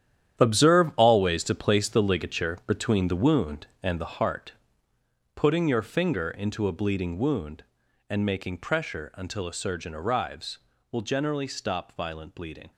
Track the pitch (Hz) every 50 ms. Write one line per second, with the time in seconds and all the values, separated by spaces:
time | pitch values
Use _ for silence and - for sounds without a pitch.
0 | _ _ _ _ _ _ _ _ 127 113 107 104 143 160 175 180 175 151 - -
1 | 113 117 117 104 95 90 85 82 - - 107 - - - 104 104 101 - - 117
2 | 104 98 92 82 87 85 - - 90 82 87 - _ - 104 - - - 113 98
3 | 92 87 90 87 107 151 160 135 92 76 73 76 - _ _ _ - 92 87 82
4 | 80 - - - 113 95 78 - _ - - _ _ _ _ _ _ _ _ _
5 | _ _ _ _ _ _ _ - - 147 151 175 170 156 127 113 107 - - 170
6 | 180 180 135 92 82 82 - - 101 104 101 - 107 95 87 - 104 101 98 92
7 | 92 87 85 90 123 151 147 107 80 73 78 - - _ _ _ _ _ _ _
8 | _ _ 104 101 104 101 98 95 - 92 90 85 - - 160 160 160 - - 82
9 | 76 - - - 92 90 - 107 90 85 - - - 101 90 85 - 87 78 76
10 | 82 110 123 120 90 67 69 80 - - - - _ _ _ _ _ _ - 120
11 | 101 - 135 135 147 151 147 143 139 127 - - _ 107 92 87 - - _ -
12 | 87 82 80 80 80 78 _ - 87 80 76 - - - _